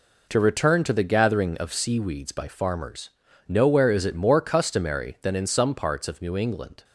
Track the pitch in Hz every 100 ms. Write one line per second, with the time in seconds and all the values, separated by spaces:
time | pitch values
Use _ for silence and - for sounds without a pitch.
0 | _ _ _ 110 107 - 151 170 151 110
1 | 90 107 110 104 90 82 - - - 117
2 | 98 73 69 - 76 - 95 87 73 -
3 | - _ _ _ - 92 139 143 131 101
4 | 90 82 101 151 - 165 - 107 82 71
5 | 62 - 95 95 95 - 127 139 80 71
6 | - - 87 92 120 90 62 - _